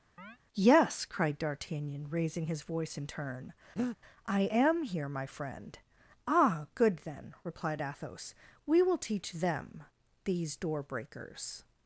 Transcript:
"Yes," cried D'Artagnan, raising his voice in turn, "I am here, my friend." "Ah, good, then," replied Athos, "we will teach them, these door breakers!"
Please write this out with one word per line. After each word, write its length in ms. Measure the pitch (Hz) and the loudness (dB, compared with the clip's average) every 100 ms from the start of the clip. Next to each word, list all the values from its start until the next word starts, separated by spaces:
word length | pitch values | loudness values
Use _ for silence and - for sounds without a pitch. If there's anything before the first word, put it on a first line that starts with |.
| _ - 196 240 _ | _ -18 -18 -18 _
"Yes," 520 | - 196 311 - - - | 4 8 8 6 -2 -8
cried 320 | - 156 147 | -2 -2 0
D'Artagnan, 720 | 156 139 - 151 147 143 147 | -4 -4 -6 -6 -4 -6 -4
raising 380 | 165 160 170 160 | -2 -2 -2 -4
his 160 | 156 | -4
voice 340 | - 165 160 - | -4 -4 -4 -6
in 100 | 147 | -8
turn, 460 | - 139 127 - - - - 247 - - - - | -6 -6 -8 -12 -18 -12 -4 -4 -4 -16 -14 -2
"I 160 | 196 196 | 2 2
am 320 | 226 285 339 | 4 4 4
here, 260 | 269 175 143 | 0 -2 -2
my 200 | 139 135 | -4 -6
friend." 500 | - 139 - 208 - _ _ - - - | -6 -8 -8 -12 -16 _ _ -20 -12 2
"Ah, 420 | 320 269 165 151 - | 4 4 2 -6 4
good, 240 | 226 165 | 4 4
then," 340 | - 139 - - | -8 -10 -14 -10
replied 380 | 170 - 165 151 | -10 -4 -4 -2
Athos, 520 | 139 143 135 110 - - - - - | -4 -4 -10 -10 -14 -16 -20 -14 4
"we 160 | 330 | 6
will 140 | 370 349 | 6 2
teach 380 | - 208 - | 0 -4 -4
them, 500 | 170 175 151 - 156 151 _ _ _ | -2 0 0 -6 -16 -18 _ _ _
these 320 | - 175 160 - | -2 -2 -2 -4
door 260 | 165 151 | -4 -4
breakers!" 840 | 139 127 - - - - - - - _ | -4 -8 -8 -12 -14 -12 -12 -12 -18 _